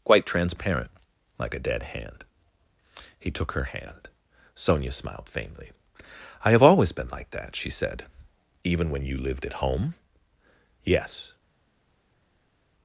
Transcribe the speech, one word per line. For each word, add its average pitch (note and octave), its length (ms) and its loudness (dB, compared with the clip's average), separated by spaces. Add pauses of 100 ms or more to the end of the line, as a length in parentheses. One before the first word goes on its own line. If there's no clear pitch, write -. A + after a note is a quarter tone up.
Quite G#2+ 220 6
transparent, F2 640 -2 (460)
like A#1 160 -6
a - 60 -8
dead A#1+ 240 -4
hand." - 420 -14 (920)
He - 100 -4
took - 220 -4
her C2+ 140 -2
hand. - 440 -14 (460)
Sonia C#2+ 360 2
smiled - 380 -8
faintly. - 420 -12 (720)
"I G#2+ 80 6
have A2+ 120 8
always D3 280 8
been B1 180 -6
like - 200 -12
that," - 260 -10
she - 140 -4
said. - 360 -4 (580)
"Even F2 260 0
when C#2 160 -4
you C2+ 120 -4
lived C2 280 -4
at - 160 -8
home?" D2+ 360 -2 (920)
"Yes." - 500 -2 (1500)